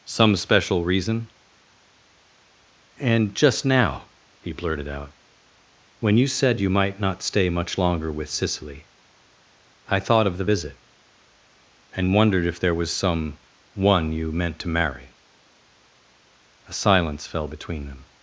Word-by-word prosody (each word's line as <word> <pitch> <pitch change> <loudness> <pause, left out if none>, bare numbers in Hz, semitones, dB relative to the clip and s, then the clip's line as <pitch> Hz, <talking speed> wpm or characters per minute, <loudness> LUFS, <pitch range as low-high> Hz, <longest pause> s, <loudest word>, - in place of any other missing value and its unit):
"Some 110 -3 +4
special 90 -1 +2
reason?" 105 +6 -1 1.7
"And 115 -6 +1
just 140 -2 +3
now," 130 -2 +2 0.3
he - - -8
blurted 80 -4 -5
out, 70 0 -10 0.9
"when 105 -1 +3
you 130 +3 +5
said 130 -3 +1
you 100 - 0
might 100 +1 +1
not 95 -3 -2
stay 95 -3 +1
much 85 0 -3
longer 85 -4 0
with 75 0 -7
Cicely 75 -1 -5 1.0
I 100 - +1
thought 110 +2 +3
of 90 -2 -3
the 95 - -4
visit 85 -9 -2 1.1
and 95 +1 0
wondered 105 -5 +4
if 85 0 -3
there 90 -2 +1
was 85 0 -2
some 80 -5 -2 0.3
one 95 -5 +2
you 80 0 -4
meant 85 -1 -3
to 90 - -6
marry...." 75 -7 -2 1.5
A - - -17
silence 85 -7 +2
fell 80 -2 -5
between 75 0 -9
them. 65 -1 -16
90 Hz, 135 wpm, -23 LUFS, 80-100 Hz, 1.7 s, you